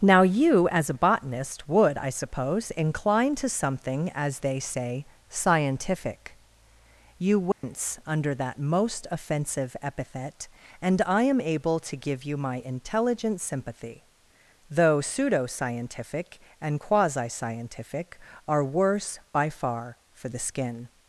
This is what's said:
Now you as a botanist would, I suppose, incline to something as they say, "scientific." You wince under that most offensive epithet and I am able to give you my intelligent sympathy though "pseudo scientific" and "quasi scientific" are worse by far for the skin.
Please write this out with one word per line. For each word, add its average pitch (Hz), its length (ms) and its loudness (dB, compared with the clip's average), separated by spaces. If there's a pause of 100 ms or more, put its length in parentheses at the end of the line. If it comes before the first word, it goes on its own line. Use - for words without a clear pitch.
Now 190 200 10
you 196 460 6
as 160 200 0
a 170 60 -2
botanist 135 720 0
would, 160 300 4
I 135 120 -4
suppose, 139 640 -4
incline 208 640 0
to 269 140 -2
something 139 680 -2
as 143 240 -4
they 135 220 -2
say, 127 480 -6 (200)
"scientific." 151 1080 0 (800)
You 202 220 4
wince - 680 -4
under 151 300 0
that 127 240 -4
most 170 500 0
offensive 147 720 -4
epithet - 680 -10 (340)
and 185 180 2
I 202 220 2
am 262 180 4
able 160 380 0
to - 180 -8
give 131 280 -4
you 143 120 -4
my 135 200 -4
intelligent 214 840 -2
sympathy 117 640 -8 (640)
though 156 320 4
"pseudo 196 460 0
scientific" 123 920 -6 (220)
and 147 180 -2
"quasi 143 520 2
scientific" 120 920 -8 (300)
are 147 160 2
worse 190 560 0 (100)
by 147 180 2
far 120 480 -6 (160)
for - 140 -14
the 120 120 -6
skin. 120 500 -6 (200)